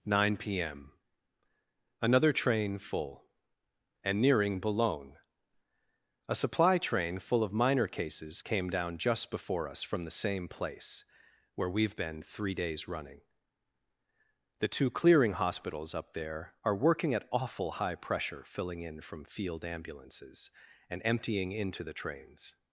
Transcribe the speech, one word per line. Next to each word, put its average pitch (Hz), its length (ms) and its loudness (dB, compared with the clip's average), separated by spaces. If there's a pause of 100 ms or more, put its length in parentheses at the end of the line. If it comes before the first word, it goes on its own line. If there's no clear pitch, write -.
Nine 104 320 4
P 101 240 -4
M 73 340 -6 (1080)
Another 127 320 6
train 107 460 0
full, 73 460 -6 (800)
and 98 160 0
nearing 104 400 4
Boulogne; 92 580 0 (1080)
a 120 60 0
supply 170 460 4
train 92 400 0
full 117 240 4
of 95 100 0
minor 123 340 4
cases 80 540 -4
came 92 300 0
down 87 260 -2
just - 320 0
before 85 400 -4
us - 140 -4
from 90 200 -4
the 80 80 -4
same 98 360 0
place, - 580 -6 (480)
where 95 160 0
we've 104 260 2
been 80 280 -6
three 98 320 -4
days 85 320 -2
running. 71 340 -10 (1400)
The 107 100 0
two 135 220 2
Clearing 143 440 6
Hospitals 90 600 -2
up 85 200 -6
there 80 420 -6 (100)
are 104 100 4
working 147 380 2
at - 180 -2
awful 120 420 -2
high 90 220 -2
pressure 80 480 -4
filling 90 380 -6
in 78 200 -8
from 78 220 -12
Field 87 400 -6
Ambulances, 76 840 -10 (400)
and 90 140 -6
emptying 110 480 0
into 98 320 -4
the 78 100 -8
trains. 71 640 -10 (180)